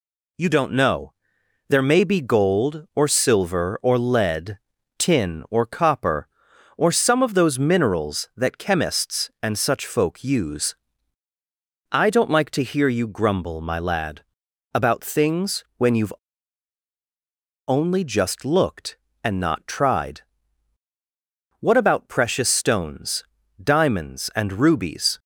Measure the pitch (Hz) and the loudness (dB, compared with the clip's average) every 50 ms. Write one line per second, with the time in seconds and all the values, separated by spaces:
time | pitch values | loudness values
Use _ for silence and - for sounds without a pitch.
0 | _ _ _ _ _ _ _ - 165 180 147 147 131 78 98 131 135 120 90 71 | _ _ _ _ _ _ _ -4 -2 0 2 2 0 0 0 2 2 2 2 0
1 | 71 - _ _ _ _ _ _ _ _ _ _ _ _ 139 135 131 135 151 180 | -6 -12 _ _ _ _ _ _ _ _ _ _ _ _ 2 2 4 4 4 2
2 | 208 165 208 180 135 107 120 107 101 95 95 101 120 147 156 156 151 _ _ 143 | 4 2 0 -2 0 2 4 4 4 4 2 2 0 -2 -4 -8 -16 _ _ 0
3 | 147 143 - - - 139 117 98 92 82 92 87 87 90 107 - - 127 123 123 | 0 2 0 0 4 4 4 4 2 0 -2 -2 -2 -2 -6 -2 0 0 0 2
4 | 120 123 123 117 101 87 80 80 80 95 101 _ _ _ _ _ _ _ _ _ | 0 0 2 2 2 0 -2 -4 -8 -10 -14 _ _ _ _ _ _ _ _ _
5 | - - 170 135 101 90 82 80 - - 104 117 117 - - - 175 160 143 - | 0 2 2 2 2 -2 -6 -10 -10 -2 -2 -2 -2 -2 -2 0 0 0 0 0
6 | - 90 78 73 - _ _ _ _ _ _ _ _ _ _ - 156 170 165 - | -2 -2 -2 -2 -6 _ _ _ _ _ _ _ _ _ _ 0 0 2 2 2
7 | - - 240 262 262 240 202 185 170 160 131 127 139 151 180 185 151 107 90 82 | 2 2 2 2 0 0 2 2 2 2 2 0 0 2 2 2 2 2 0 0
8 | 76 76 73 - - _ _ 101 123 - - - - - 196 165 104 78 - - | -4 -4 -6 -8 -10 _ _ -4 -4 -4 -4 -6 -2 -2 0 0 0 -2 -2 -4
9 | - _ - - - - _ _ - 110 107 - - - 139 - - - - 120 | -6 _ -6 -8 -8 -8 _ _ -6 -4 -4 -2 -2 -2 -2 -4 -4 -4 0 0
10 | 98 82 _ - - 131 139 120 87 76 73 73 - - - _ _ _ _ _ | 0 0 _ -8 -4 -2 -2 0 -2 -4 -6 -6 -6 -8 -8 _ _ _ _ _
11 | _ _ _ _ _ _ _ _ _ _ _ _ _ _ _ _ _ _ - 135 | _ _ _ _ _ _ _ _ _ _ _ _ _ _ _ _ _ _ -2 0
12 | 175 214 202 233 226 123 151 156 147 - - 151 131 - - 143 143 139 120 117 | 0 2 2 2 2 4 2 0 0 0 -4 -4 -4 -2 0 0 0 2 2 0
13 | 120 110 92 104 107 107 98 92 82 85 80 80 80 82 82 82 85 87 85 82 | -4 -4 -2 0 0 2 2 0 -4 -6 -8 -6 -6 -6 -4 -4 -2 -2 -2 -2
14 | 80 78 76 - _ _ _ _ _ _ _ _ _ _ - 120 110 120 117 - | -4 -6 -10 -14 _ _ _ _ _ _ _ _ _ _ -4 0 0 0 0 0
15 | - - - 156 151 156 160 175 190 190 - - - _ _ _ 120 123 120 113 | -4 -4 0 0 2 2 0 -2 -2 -4 -6 -8 -10 _ _ _ 2 2 2 2
16 | 107 101 - _ _ _ _ _ _ _ _ _ _ _ _ _ _ _ _ _ | 0 -2 -6 _ _ _ _ _ _ _ _ _ _ _ _ _ _ _ _ _
17 | _ _ _ _ _ _ _ _ _ _ _ _ _ - 131 139 156 180 180 190 | _ _ _ _ _ _ _ _ _ _ _ _ _ -2 0 0 0 0 -2 -2
18 | 190 127 104 104 92 90 - - - 127 160 190 139 78 _ - _ - - _ | -4 -2 -2 -2 -2 -2 -4 -8 -4 -2 0 0 0 0 _ -12 _ -16 -16 _
19 | _ _ _ _ - 113 98 92 90 82 78 - _ - - - 143 131 117 85 | _ _ _ _ -6 -4 -4 -2 -2 -2 -4 -4 _ -14 -4 0 0 0 2 0
20 | 71 67 73 - _ _ _ _ _ _ _ _ _ _ _ _ _ _ _ _ | -2 -6 -12 -18 _ _ _ _ _ _ _ _ _ _ _ _ _ _ _ _
21 | _ _ _ _ _ _ _ _ _ _ _ _ - 165 - 254 202 202 151 - | _ _ _ _ _ _ _ _ _ _ _ _ 0 2 2 4 4 4 0 0
22 | _ _ - 147 120 107 - - 120 - - - - 135 117 98 85 76 71 - | _ _ 0 0 0 0 0 -2 0 0 0 0 0 0 0 0 -2 -6 -10 -10
23 | - - - - - _ _ _ _ _ _ - 95 - 143 156 160 143 110 90 | -8 -8 -8 -8 -8 _ _ _ _ _ _ -6 0 2 4 4 4 2 2 -2
24 | 78 69 67 67 - - - 110 107 98 95 98 135 165 165 113 92 80 - - | -4 -8 -12 -10 -10 -6 -4 -4 -4 -4 -2 2 2 2 2 2 -2 -6 -6 -4
25 | - - - - _ | -4 -4 -4 -4 _